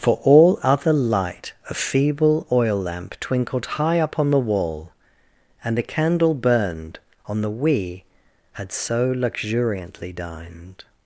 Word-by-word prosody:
For -, -, +2 dB
all 160 Hz, +7 st, +8 dB
other 140 Hz, +4 st, +3 dB
light 110 Hz, -, -2 dB, 0.2 s
a -, -, -7 dB
feeble 150 Hz, +3 st, +1 dB
oil 120 Hz, -4 st, +2 dB
lamp 90 Hz, 0 st, -8 dB
twinkled 125 Hz, -1 st, -3 dB
high 165 Hz, +3 st, +1 dB
up 155 Hz, -1 st, -2 dB
on 145 Hz, -2 st, +1 dB
the 140 Hz, -, +4 dB
wall, 90 Hz, -, -3 dB, 0.7 s
and 115 Hz, 0 st, -2 dB
a 120 Hz, -, 0 dB
candle 165 Hz, +3 st, +1 dB
burned 105 Hz, -, -1 dB, 0.3 s
on 105 Hz, +1 st, -3 dB
the 105 Hz, 0 st, -3 dB
we 105 Hz, -, -2 dB, 0.5 s
had -, -, -11 dB
so 120 Hz, +2 st, -1 dB
luxuriantly 110 Hz, -7 st, -4 dB
dined. 85 Hz, +1 st, -13 dB
120 Hz, 135 wpm, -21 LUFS, 90-145 Hz, 0.7 s, all